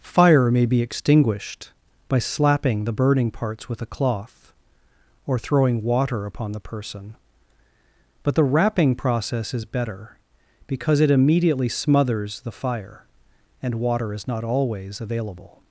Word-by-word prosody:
Fire 155 -9 +6
may 120 0 +4
be 120 0 +2
extinguished 120 -2 +1 0.4
by 130 - +3
slapping 140 -4 +1
the 115 - -2
burning 130 0 +2
parts 110 0 -8
with 120 0 -7
a - - -4
cloth, 120 -2 -3 0.9
or 130 -2 0
throwing 125 -2 +1
water 120 -2 -1
upon 105 +1 -7
the 105 - -7
person, 105 +1 -11 1.1
but 145 - 0
the 160 - +5
wrapping 155 0 +3
process 120 -3 -3
is 115 -3 -4
better, 110 -2 -7 0.5
because 145 +3 0
it 150 -1 +5
immediately 140 -1 +3
smothers 120 -8 0
the 120 - -8
fire, 110 -3 -7 0.6
and 125 -2 -3
water 120 -2 -2
is 105 -1 -9
not 115 -3 -4
always 115 -5 -3
available. 110 -5 -7
120 Hz, 140 wpm, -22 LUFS, 110-135 Hz, 1.1 s, Fire